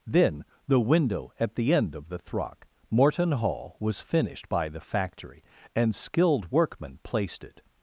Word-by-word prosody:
Then 75 Hz, 0 st, +3 dB, 0.2 s
the 135 Hz, -2 st, +5 dB
window 125 Hz, -, +2 dB
at -, -, -1 dB
the -, -, +3 dB
end -, -, +1 dB
of 80 Hz, +1 st, -12 dB
the 90 Hz, -, -6 dB
Throck 85 Hz, -, -7 dB, 0.2 s
morton 150 Hz, +8 st, +4 dB
hall 115 Hz, -5 st, -3 dB
was 110 Hz, -2 st, -2 dB
finished -, -, -1 dB
by 80 Hz, -2 st, -1 dB
the 80 Hz, +1 st, -11 dB
factory 95 Hz, +1 st, -5 dB, 0.3 s
and 115 Hz, -1 st, +3 dB
skilled 145 Hz, -, +1 dB
workmen 65 Hz, -1 st, 0 dB
placed 100 Hz, -5 st, -3 dB
it. -, -, -17 dB
110 Hz, 160 wpm, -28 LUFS, 85-135 Hz, 0.3 s, the